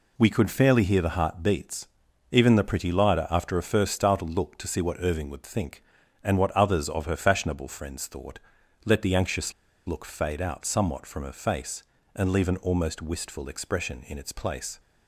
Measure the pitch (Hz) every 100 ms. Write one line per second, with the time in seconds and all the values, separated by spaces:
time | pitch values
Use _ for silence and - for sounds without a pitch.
0 | _ - 113 - 101 - 135 120 92 98
1 | 82 90 80 90 90 90 - - - _
2 | _ _ _ 127 120 107 98 92 90 87
3 | 104 82 78 87 - 87 - 110 98 -
4 | 101 98 82 82 - - - - 85 -
5 | 90 80 71 69 - 117 80 - _ _
6 | _ _ 101 95 95 95 101 90 71 80
7 | 80 80 98 95 82 69 67 - 71 67
8 | - 67 67 - _ _ _ _ 107 107
9 | 98 92 92 - - - _ _ - 78
10 | - - 78 76 87 71 - 110 95 67
11 | - 78 69 - - 78 - - _ _
12 | _ - 92 98 90 90 90 90 82 -
13 | 80 82 - - 67 - - 90 - 64
14 | - 73 - - 98 65 - - _ _